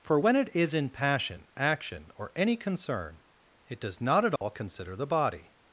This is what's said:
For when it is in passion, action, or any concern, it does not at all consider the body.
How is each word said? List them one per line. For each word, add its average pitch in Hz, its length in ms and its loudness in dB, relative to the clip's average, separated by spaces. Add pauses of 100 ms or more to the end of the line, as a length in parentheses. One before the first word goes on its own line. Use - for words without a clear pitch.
For 151 160 4
when 220 200 6
it - 180 0
is 170 180 4
in 143 180 0
passion, - 640 -2
action, 107 600 -2
or 107 200 -10
any 220 200 2
concern, 113 640 -6 (440)
it - 140 -10
does 101 200 -6
not 151 240 4
at 202 80 2
all 101 180 -2
consider 92 440 -8
the 131 120 -6
body. 139 460 0 (200)